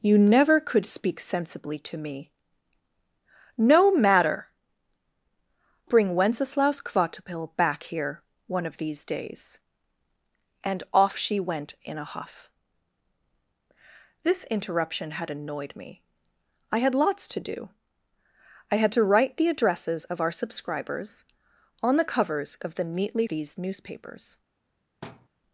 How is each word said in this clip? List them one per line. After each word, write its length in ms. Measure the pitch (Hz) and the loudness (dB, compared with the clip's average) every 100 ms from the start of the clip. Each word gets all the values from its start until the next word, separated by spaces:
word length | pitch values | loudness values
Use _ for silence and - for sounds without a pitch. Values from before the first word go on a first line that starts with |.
"You 160 | 208 208 | 6 6
never 420 | 202 240 294 311 | 8 6 6 4
could 280 | 311 226 - | 4 0 0
speak 320 | - 185 - | -2 -4 -4
sensibly 580 | - 175 165 - 147 147 | -4 -4 -4 -10 -8 -8
to 180 | - 160 | -8 -8
me. 340 | 151 139 - _ _ _ _ _ _ _ _ _ _ _ _ | -8 -10 -14 _ _ _ _ _ _ _ _ _ _ _ _
No 360 | - 226 320 392 | 0 6 8 6
matter! 560 | 370 208 190 160 - - _ _ _ _ _ _ _ _ _ _ _ _ _ | 6 6 6 4 -2 -10 _ _ _ _ _ _ _ _ _ _ _ _ _
Bring 300 | _ 233 196 | _ 2 4
Wenceslaus 680 | 175 202 240 269 - 277 285 | 2 2 2 -2 2 0 0
Kvatopil 760 | - 202 165 - - 170 160 - | -2 0 0 -4 -12 -10 -8 0
back 240 | 165 143 | 0 0
here 380 | - 165 143 160 _ _ - | -8 -6 -6 -8 _ _ -6
one 180 | 180 | -6
of 140 | 165 - | -6 -6
these 260 | 156 151 | -6 -6
days." 560 | - 151 - - - - _ _ _ _ _ _ _ _ _ _ | -6 -8 -8 -10 -10 -12 _ _ _ _ _ _ _ _ _ _
And 200 | 196 190 - | -6 -6 2
off 240 | 190 196 - | 4 4 0
she 200 | - 208 | -4 -2
went 360 | 175 156 151 - | -2 -6 -8 -14
in 160 | - 151 | -12 -10
a 80 | 151 | -10
huff. 440 | - - - - _ _ _ _ _ _ _ _ _ _ _ _ _ - - _ _ | -10 -12 -16 -20 _ _ _ _ _ _ _ _ _ _ _ _ _ -20 -20 _ _
This 240 | 311 370 - | -2 0 0
interruption 680 | 214 190 170 160 - 156 | -4 -2 -2 -2 -6 -8
had 180 | 156 165 | -8 -8
annoyed 460 | 147 147 147 143 - | -8 -8 -8 -10 -12
me. 260 | - - _ _ _ _ _ _ _ | -16 -18 _ _ _ _ _ _ _
I 60 | 226 | 0
had 160 | 262 | 2
lots 340 | 262 320 381 - | 2 2 0 -6
to 120 | 196 | -6
do. 280 | - - - _ _ _ _ _ _ _ _ - _ | -6 -10 -12 _ _ _ _ _ _ _ _ -20 _
I 40 | 214 | 0
had 160 | 214 | 2
to 120 | 233 | 2
write 320 | 202 202 262 - | 4 4 4 0
the 120 | 330 | 0
addresses 560 | 311 220 - - 165 - | 2 0 0 -4 -4 -6
of 140 | 175 | -2
our 120 | 165 | -2
subscribers 920 | - - - - 151 - 147 202 - _ _ _ _ _ _ | -2 -6 -6 -6 -8 -6 -8 -8 -12 _ _ _ _ _ _
on 140 | 233 294 | 0 2
the 80 | |
covers 520 | 330 254 202 151 143 - | 0 0 0 -2 -6 -8
of 140 | 170 - | -8 -6
the 80 | |
neatly 420 | 170 170 202 226 226 | -4 -2 -2 -2 -2
these 260 | 156 147 - | -4 -6 -6
newspapers. 800 | 185 190 - - - - - - _ _ _ _ _ _ - - _ _ _ | -8 -8 -12 -16 -16 -12 -12 -12 _ _ _ _ _ _ -18 -18 _ _ _